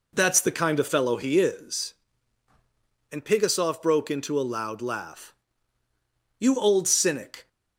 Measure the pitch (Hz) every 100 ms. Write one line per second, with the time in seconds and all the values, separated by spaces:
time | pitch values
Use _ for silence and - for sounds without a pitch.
0 | _ 185 185 - 180 - 165 147 135 147
1 | 123 117 131 160 160 - - - - _
2 | _ _ _ _ _ _ _ _ _ _
3 | _ 147 - 214 208 - 170 156 165 156
4 | 147 143 139 147 127 113 110 110 120 110
5 | 87 - - _ _ _ _ _ _ _
6 | _ _ _ _ 240 254 208 196 170 -
7 | 180 139 95 - _ _ _